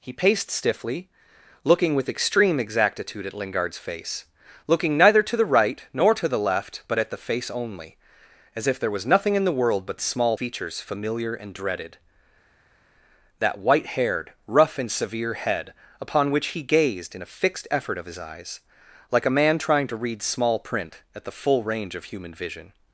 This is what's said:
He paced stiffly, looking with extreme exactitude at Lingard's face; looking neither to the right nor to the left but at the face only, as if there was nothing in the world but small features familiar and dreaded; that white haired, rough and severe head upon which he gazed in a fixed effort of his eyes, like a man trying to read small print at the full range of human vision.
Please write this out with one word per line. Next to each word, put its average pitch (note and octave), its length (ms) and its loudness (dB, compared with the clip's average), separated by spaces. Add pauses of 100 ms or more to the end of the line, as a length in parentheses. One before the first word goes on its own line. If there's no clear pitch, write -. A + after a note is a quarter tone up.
He B2+ 120 -12
paced G3+ 360 2
stiffly, B2+ 600 -2 (540)
looking E3 300 4
with C3 160 0
extreme F3+ 500 2
exactitude G#2 680 -2
at - 80 -10
Lingard's F#2+ 420 -4
face; - 480 -10 (400)
looking D#3+ 320 0
neither G3+ 240 8
to G#3+ 160 -4
the A3 80 2
right B2 480 2
nor F#3 220 4
to - 120 -2
the B2+ 120 0
left G2 480 -2
but A2+ 100 -2
at A2 140 -2
the A#2 100 -8
face B2 300 -4
only, G#2 460 -8 (580)
as A2+ 100 -6
if C3 140 0
there A2+ 100 0
was G2+ 160 -2
nothing G3 300 2
in G3 100 0
the F#3 60 0
world A#2 340 0
but F#2+ 140 -8
small A#2 360 0
features G#2 480 -6
familiar A2+ 500 -4
and G#2 220 -12
dreaded; F2+ 420 -6 (1400)
that A2 180 0
white A#2+ 280 4
haired, G2+ 460 -2 (160)
rough C#3+ 320 6
and A#2+ 140 -2
severe A2+ 400 -4
head F#2 400 -4 (260)
upon C#3+ 320 2
which D3 240 0
he D#3+ 60 -6
gazed B2+ 540 2
in F#2 60 -10
a - 120 -14
fixed - 360 -2
effort B2+ 280 -2
of E2+ 80 -8
his F2 120 -12
eyes, E2 440 -12 (500)
like A#2+ 140 4
a C3 120 4
man D#3 200 4
trying C#3+ 300 2
to A2+ 120 -6
read A#2 220 -4
small A#2 360 0
print F#2 440 -6 (120)
at - 120 -14
the G2 100 -10
full C3 280 2
range G#2+ 320 -4
of E2+ 100 -8
human F2+ 280 -10
vision. E2+ 400 -10 (220)